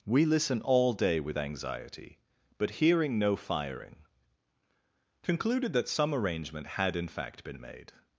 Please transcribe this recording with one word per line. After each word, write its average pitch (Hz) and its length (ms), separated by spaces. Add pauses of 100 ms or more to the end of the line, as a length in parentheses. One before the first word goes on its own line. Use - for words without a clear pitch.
We 131 200
listen 151 360
all 127 320
day 92 260
with 73 180
anxiety, 65 800 (400)
but 104 140 (100)
hearing 156 380
no 104 160
firing, 67 640 (1200)
concluded 220 540
that 123 140
some 151 260
arrangement 80 520
had 95 300
in 87 120
fact - 360
been 69 160
made. 60 320 (260)